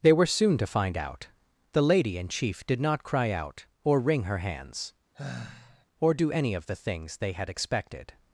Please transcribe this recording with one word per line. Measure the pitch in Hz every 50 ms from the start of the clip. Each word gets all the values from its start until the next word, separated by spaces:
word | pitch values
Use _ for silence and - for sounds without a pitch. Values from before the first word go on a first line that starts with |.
| -
They | 160 160
were | 160 180
soon | - - - 214 214 170 123
to | 107
find | - - 110 98 95 85
out. | 87 73 69 - - - - _ _ _ _ _ _ _ _
The | - 156
Lady | 143 151 - 190 139 110 87 90
in | 90 87
Chief | - - 135 110 92 - -
did | - 135 120
not | 139 156 151 143
cry | _ - - 135 120 110
out, | 98 85 76 71 - - - _ _ _
or | _ 147 143 139
wring | 120 143 160 135 98
her | 90 104 92
hands, | 87 98 80 67 67 - - - - - _ _ _ _ _ - 139 131 123 120 117 - - - - - - _ _ _ _ _
or | 160 165 160
do | 139 165 151
any | - 165 143 120 98
of | 87 -
the | - 98
things | - - 117 92 80 80 85 -
they | - 107 98 92
had | 107 98 -
expected. | 92 - - - 131 107 - _ - - - - - _ _ _